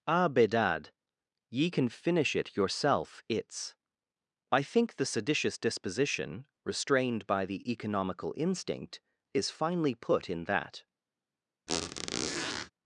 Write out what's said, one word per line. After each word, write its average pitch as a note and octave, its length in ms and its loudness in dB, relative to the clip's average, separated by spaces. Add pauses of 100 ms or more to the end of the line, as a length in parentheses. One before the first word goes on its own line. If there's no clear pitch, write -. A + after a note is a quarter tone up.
"Ah, F3 200 4
bedad, A2 640 4 (580)
ye C#3+ 200 0
can D3+ 220 2
finish E3 460 0
it - 200 -2
yourself G2 720 0
it's!" - 480 -4 (760)
I C3+ 140 4
think A#3 320 2
the C#3 100 0
seditious A#2 520 0
disposition, G#2 920 -2 (160)
restrained B2 640 0
by G2 180 0
the F#2+ 240 -6
economical G2 680 -2
instinct, C#3 640 -4 (320)
is A2 180 0
finely D#3+ 440 0
put - 340 0
in E2+ 160 -4
that. - 400 -2 (2000)